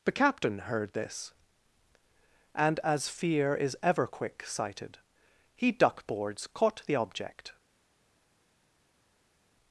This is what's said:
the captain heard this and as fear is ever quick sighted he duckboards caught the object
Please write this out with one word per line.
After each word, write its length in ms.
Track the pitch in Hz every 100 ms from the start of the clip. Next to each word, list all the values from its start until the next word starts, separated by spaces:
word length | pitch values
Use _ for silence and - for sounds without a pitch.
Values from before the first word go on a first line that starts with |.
the 80 | -
captain 460 | - 277 - 123 101
heard 380 | 95 113 104
this 360 | 110 - - - _ _ _ _ _ _ _ _ _ _ _ _
and 240 | - 151 160
as 240 | 160 147 -
fear 460 | - 175 151 139
is 240 | 143 139 -
ever 240 | 170 170
quick 400 | 123 - 113 - -
sighted 520 | - 104 - 117 - _ _ _ _ _ _
he 160 | 247
duckboards 760 | - 139 - - 107 104 104 -
caught 300 | - 220 - -
the 100 | 139
object 580 | 107 - 98 - - - _ _ _ _ _ _ _ _ _ _ _ _ _ _ _ _ _ _ _ _ _